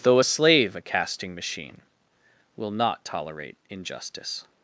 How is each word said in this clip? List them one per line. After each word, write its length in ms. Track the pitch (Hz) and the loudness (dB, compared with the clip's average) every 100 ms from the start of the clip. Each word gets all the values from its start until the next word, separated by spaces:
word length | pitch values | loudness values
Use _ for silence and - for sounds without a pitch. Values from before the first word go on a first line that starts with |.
Though 160 | 127 127 | 6 6
a 60 | |
slave 520 | 127 - 156 156 104 95 | 6 4 6 6 4 -4
a 60 | |
casting 540 | - 95 85 - 95 87 | -4 -2 -2 -8 -10 -10
machine 460 | - - 73 - _ _ _ _ _ _ _ - | -10 -10 -14 -18 _ _ _ _ _ _ _ -10
will 160 | 107 | -6
not 320 | 104 117 - | 0 0 -2
tolerate 540 | - 90 78 78 67 - _ | -8 -8 -8 -10 -14 -16 _
injustice. 760 | 95 90 64 - - - - - _ | -12 -10 -12 -12 -14 -12 -12 -16 _